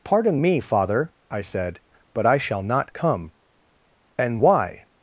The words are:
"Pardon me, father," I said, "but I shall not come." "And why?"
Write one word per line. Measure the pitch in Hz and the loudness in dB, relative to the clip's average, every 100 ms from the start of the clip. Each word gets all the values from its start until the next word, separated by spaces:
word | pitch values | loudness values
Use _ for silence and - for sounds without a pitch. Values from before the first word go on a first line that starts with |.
"Pardon | - 208 220 147 | 0 2 2 2
me, | 170 160 | 2 0
father," | - 107 95 110 160 _ _ | 0 0 2 -2 -4 _ _
I | 107 | -10
said, | 98 98 90 87 _ _ _ | -6 -6 -6 -8 _ _ _
"but | 113 107 | 0 2
I | 139 | 2
shall | - 101 | 0 -4
not | 98 127 - | -2 -2 -4
come." | - 170 104 82 _ _ _ _ _ _ _ _ - | -4 -2 -2 -6 _ _ _ _ _ _ _ _ -4
"And | 123 117 | -2 2
why?" | 147 180 90 - _ _ | 4 4 0 -8 _ _